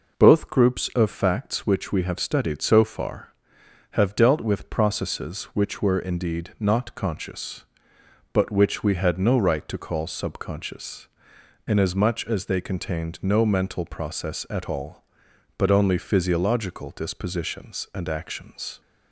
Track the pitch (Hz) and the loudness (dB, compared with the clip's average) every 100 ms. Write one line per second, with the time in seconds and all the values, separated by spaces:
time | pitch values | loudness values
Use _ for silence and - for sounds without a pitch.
0 | _ _ 110 156 - 135 123 123 - 123 | _ _ 8 8 4 4 4 2 -4 0
1 | 107 - 95 95 - - - 98 - 98 | 0 2 0 0 -4 -6 0 -2 0 -2
2 | 87 87 - 147 85 73 - 110 110 - | -2 -4 -2 -2 -2 -4 4 4 4 -2
3 | 55 - - _ _ _ - _ _ - | -8 -8 -18 _ _ _ -20 _ _ 0
4 | 101 - 117 151 110 101 - - 107 - | 0 4 4 4 0 -4 -4 0 0 0
5 | 92 - 71 92 - - 101 - 104 92 | -6 -6 -8 -10 -6 0 0 0 0 0
6 | 92 87 87 82 85 - 104 117 - - | -2 -4 -2 -4 -6 -4 0 0 -2 -6
7 | 92 78 - - - - _ _ _ _ | -6 -6 -10 -12 -14 -16 _ _ _ _
8 | _ _ _ - - 98 101 - 107 92 | _ _ _ 0 0 4 2 4 0 2
9 | 92 87 101 131 92 78 - 92 - 80 | 0 2 2 4 2 0 -4 -10 -6 -4
10 | 82 - 90 - - 78 - - - - | -4 -6 -8 -8 -10 -8 -8 -12 -14 -16
11 | - _ _ - _ _ - 104 95 92 | -20 _ _ -20 _ _ 0 2 2 4
12 | 107 113 - 104 - 92 - 92 - 85 | 2 0 -4 -4 -2 -4 -2 -6 -4 -4
13 | 82 - 95 107 110 95 92 - 85 - | -4 -6 0 2 2 2 0 -4 -6 -6
14 | 76 - 80 - - 98 - 73 71 - | -8 -6 -8 -8 -6 -6 -4 -6 -6 -14
15 | _ _ _ _ _ - 95 101 101 90 | _ _ _ _ _ -2 4 4 4 2
16 | - 101 87 85 95 117 101 - 71 - | 2 0 2 0 2 0 -4 -8 -14 -8
17 | - - 90 90 80 - 113 - - 95 | -10 -6 -6 -6 -6 -10 -12 -14 -10 -8
18 | 82 78 - - - - - - _ _ | -6 -6 -8 -14 -14 -14 -14 -14 _ _
19 | _ | _